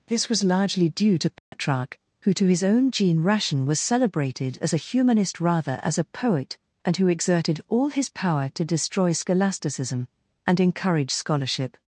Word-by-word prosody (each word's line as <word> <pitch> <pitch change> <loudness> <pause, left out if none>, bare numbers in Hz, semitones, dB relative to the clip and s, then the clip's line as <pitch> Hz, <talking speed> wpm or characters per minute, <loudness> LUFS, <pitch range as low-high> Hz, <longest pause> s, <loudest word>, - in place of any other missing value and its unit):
This 230 0 0
was 215 -4 +2
largely 185 -1 +2
due 200 +3 +2
to 165 +2 -1
Petrarch, 135 -6 -5 0.2
who 195 - +3
to 195 +1 +1
his 185 0 +3
own 240 +7 +4
gene 180 -8 +2
ration 175 -9 +1
was 150 +1 +1
celebrated 145 - -1
as 165 0 -1
a 150 -4 -1
humanist 240 -8 +2
rather 165 -6 0
as 165 - -1
a 170 - +1
poet, 175 - -3 0.3
and 180 -3 +1
who 190 0 +2
exerted 170 -2 +1
all 245 +6 +2
his 275 -3 -2
power 150 -8 -2
to 175 - -2
destroy 170 +3 0
scholasticism, 155 -7 -1 0.4
and 185 0 +3
encourage 175 -6 +1
scholarship. 135 -4 -2
175 Hz, 165 wpm, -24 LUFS, 150-195 Hz, 0.4 s, own